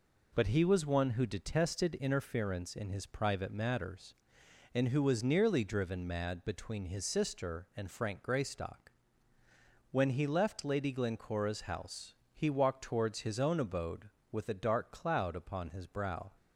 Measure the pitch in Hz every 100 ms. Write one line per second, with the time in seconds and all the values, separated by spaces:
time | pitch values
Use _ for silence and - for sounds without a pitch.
0 | _ _ _ - 101 139 175 196 151 139
1 | 135 113 117 98 - 156 170 - 175 156
2 | 135 135 - 123 101 90 87 - 101 98
3 | - - 107 98 95 104 117 123 92 92
4 | - _ _ _ - - - 120 123 147
5 | 139 117 123 165 226 165 101 104 90 92
6 | 90 87 87 90 - - - 110 87 98
7 | - 196 208 - 90 82 85 - 95 -
8 | 110 98 - 131 139 - 87 - - _
9 | _ _ _ _ _ _ - _ _ 131
10 | 135 127 147 160 208 - 143 139 139 127
11 | 117 113 - 107 104 107 - 87 90 -
12 | - _ _ - 156 139 135 - - 117
13 | 113 104 - 104 143 170 110 87 82 90
14 | - _ _ 110 - 98 110 117 - -
15 | 170 156 92 85 - 95 85 95 87 104
16 | 101 85 98 _ _